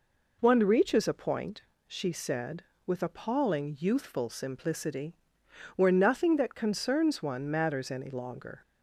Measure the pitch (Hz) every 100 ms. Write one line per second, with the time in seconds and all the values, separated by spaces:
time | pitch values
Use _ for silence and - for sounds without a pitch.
0 | _ _ _ _ 233 247 202 233 403 247
1 | 175 - - 131 143 214 _ _ _ -
2 | 185 156 - 127 123 170 _ _ - 175
3 | 170 - - 269 262 151 147 147 180 262
4 | - - 117 - 135 131 165 156 160 135
5 | 151 - _ _ _ - - - 190 185
6 | 196 262 349 302 254 - 220 208 - 285
7 | 320 285 147 127 143 156 160 139 131 131
8 | 135 127 123 120 - - _ _